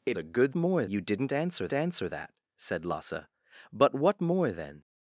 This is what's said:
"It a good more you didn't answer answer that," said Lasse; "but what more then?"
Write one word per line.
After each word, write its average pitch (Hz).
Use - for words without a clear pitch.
"It 120
a 151
good 127
more 170
you 98
didn't 104
answer 147
answer 147
that," 76
said 85
Lasse; 80
"but 127
what 160
more 170
then?" 76